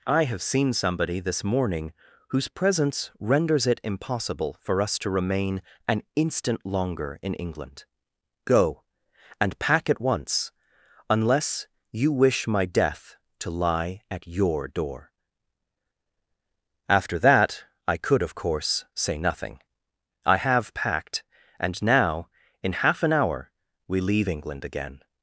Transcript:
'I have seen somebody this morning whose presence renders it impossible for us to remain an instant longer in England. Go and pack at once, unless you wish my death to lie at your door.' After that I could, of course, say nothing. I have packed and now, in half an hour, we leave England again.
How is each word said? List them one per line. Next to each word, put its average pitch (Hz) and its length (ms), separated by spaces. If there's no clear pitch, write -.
'I 151 180
have 117 160
seen 135 320
somebody 87 460
this 90 240
morning 98 500
whose 131 180
presence 165 720
renders 147 480
it 123 160
impossible 95 760
for 95 220
us 104 180
to - 100
remain 95 520
an 110 140
instant 151 500
longer 87 560
in 95 140
England. 73 500
Go 95 380
and 101 200
pack 156 300
at 147 100
once, 110 520
unless 113 580
you 127 200
wish 131 360
my 101 180
death 90 520
to - 100
lie 85 600
at 92 180
your 85 400
door.' 67 440
After 92 300
that 120 460
I 85 100
could, 127 240
of 85 140
course, - 500
say - 220
nothing. 76 420
I 95 120
have 123 380
packed - 500
and 90 240
now, 104 460
in 92 100
half 151 300
an 156 100
hour, 92 400
we 95 140
leave 101 300
England 73 360
again. 69 380